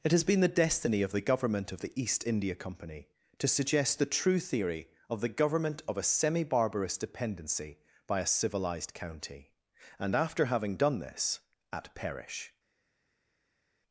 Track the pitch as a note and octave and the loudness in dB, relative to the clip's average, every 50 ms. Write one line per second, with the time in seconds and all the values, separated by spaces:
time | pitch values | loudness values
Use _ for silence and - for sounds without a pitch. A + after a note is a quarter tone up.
0 | _ D#3 E3 E3+ - - G#3 F#3+ F#3 F3 F3+ F3 E3 D#3+ - - - A#2+ A2 G2+ | _ 6 4 4 6 4 4 6 6 6 6 4 4 4 2 0 2 2 4 4
1 | G2 F#2+ - G#2 G2+ - C3 B2+ - A#2 G#2+ G2+ G2 - - - - - - C3 | 2 2 0 0 2 2 2 2 2 0 0 0 -2 -4 -6 -6 -6 -6 -4 -4
2 | B2+ - - - - A#2 A2+ G#2 G2 F#2+ F2 - - F#2+ F2 - - D#2+ D#2 D2+ | -2 -2 -2 -2 0 0 0 2 0 0 -2 -4 -6 -10 -8 -8 -10 -12 -12 -12
3 | C#2+ _ _ _ _ _ _ _ - C3 - - C3+ - - D3 C#3 - - - | -14 _ _ _ _ _ _ _ 0 0 2 0 0 2 2 2 2 0 0 0
4 | D3 - - - - F#3 F#3 F3+ - - - A#2 G2 F2 E2+ D#2+ D2+ - _ _ | 0 0 0 0 2 2 2 2 0 0 -2 0 0 0 -2 -4 -8 -12 _ _
5 | _ _ A#2+ G#2 A2+ A#2 G#2+ - D3+ D3+ D3+ E3 D#3+ D#3 D3 - - - G2+ G2+ | _ _ -4 -2 -2 -4 2 2 2 2 2 0 -2 -2 -4 -6 -6 -4 -4 -2
6 | - - - - - D3+ D#3+ E3+ D#3+ C#3+ - A#2+ A2+ G#2+ G2+ G#2 G2 F2+ - - | 0 0 0 2 2 2 2 0 0 0 2 2 2 2 0 -2 -2 -2 -2 -6
7 | - - - - B2 A2 G2+ E2+ D#2+ D#2 - - D2+ D2+ D2 _ _ _ _ _ | -6 -8 -4 -6 -4 -4 -4 -6 -6 -6 -6 -6 -6 -8 -12 _ _ _ _ _
8 | _ - G2+ F#2+ F2+ - - - - G#2+ - F#2+ F#2 F2 F2 E2 - - _ - | _ -2 -2 0 0 0 0 0 0 0 0 0 -2 -2 -2 -4 -6 -10 _ -10
9 | F2+ E2+ D#2+ D#2 - - C#2+ C#2+ C#2+ _ _ _ _ _ _ _ - - - _ | -10 -10 -8 -10 -12 -12 -12 -14 -16 _ _ _ _ _ _ _ -20 -20 -8 _
10 | G2+ G2 G2 C3 D#3+ D#3+ - - D3+ A#2 B2+ A2 G#2+ G2+ F#2+ - C#3+ D3 C#3+ G2 | -2 0 2 2 0 0 0 0 2 2 2 0 0 -2 0 2 2 2 2 0
11 | C#2+ B1+ - - - - - - _ _ _ _ _ _ - D#2+ - - _ - | -6 -8 -6 -6 -4 -4 -4 -6 _ _ _ _ _ _ -10 -10 -10 -12 _ -8
12 | - E2+ C#2 B1+ - - - - - - _ _ _ _ _ _ _ _ _ _ | -8 -6 -6 -8 -10 -10 -12 -12 -12 -14 _ _ _ _ _ _ _ _ _ _
13 | _ _ _ _ _ _ _ _ _ _ _ _ _ _ _ _ _ _ | _ _ _ _ _ _ _ _ _ _ _ _ _ _ _ _ _ _